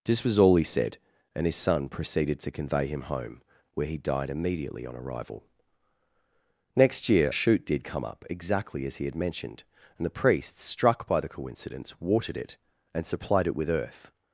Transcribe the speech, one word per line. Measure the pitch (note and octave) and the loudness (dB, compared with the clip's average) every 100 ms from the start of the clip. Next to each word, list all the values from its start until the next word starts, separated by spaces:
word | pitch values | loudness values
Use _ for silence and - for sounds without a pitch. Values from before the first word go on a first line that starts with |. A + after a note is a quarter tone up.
This | - A#2 | 0 0
was | B2+ G#2 | 2 6
all | F#2+ | 8
he | F2 | 8
said, | D#2 - A1+ - _ _ _ | 4 0 -2 -6 _ _ _
and | - | -2
his | E2 | 0
son | - - D#2+ C#2 | 2 2 0 -2
proceeded | - D#2 D#2+ D2 C#2+ | -6 -2 0 0 -2
to | - | -6
convey | - D2 D2 C#2 | -8 -2 0 0
him | D2 | -4
home, | B1+ C#2 A1+ A1 _ _ _ | -6 -6 -6 -14 _ _ _
where | - D2 | -6 -4
he | D#2 | -4
died | D2 C#2 C#2 | -2 -2 -2
immediately | C#2+ F2 F2+ C#2 A1+ | -2 -2 -2 -6 -8
on | B1 | -10
arrival. | B1 B1+ A#1+ G#1+ G#1 _ _ _ _ _ _ _ _ _ _ _ _ _ | -10 -8 -8 -8 -14 _ _ _ _ _ _ _ _ _ _ _ _ _
Next | - C3 - - | 4 4 4 4
year | F#2+ D2 | 4 4
shoot | - - A2+ - | 2 2 2 2
did | D2 | -4
come | - D2 | -2 -8
up | A1+ - - | -8 -12 -12
exactly | F2 E2+ G2+ - D2 C2+ | -8 -2 -2 -2 -8 -8
as | - | -6
he | C#2 | -6
had | D2+ | -4
mentioned; | F2 - A#1 G1+ - _ - _ | -4 -4 -10 -12 -20 _ -20 _
and | E2+ | -6
the | - | 2
priests, | C3+ E2 - - | 2 2 -2 -6
struck | - - A#2+ A#2 - | -4 2 2 2 0
by | E2 | -2
the | C#2 | -2
coincidence, | - C2 A1+ - C2+ - - | -8 -10 -10 -10 -10 -12 -8
watered | E2+ A2 - - | 0 0 0 -8
it | - - _ _ _ | -10 -14 _ _ _
and | E2 E2+ | -6 -4
supplied | - - G2 E2+ | -6 2 2 2
it | - | -2
with | D#2 | -2
earth. | D#2+ A#1+ - - _ _ | -2 -4 -14 -20 _ _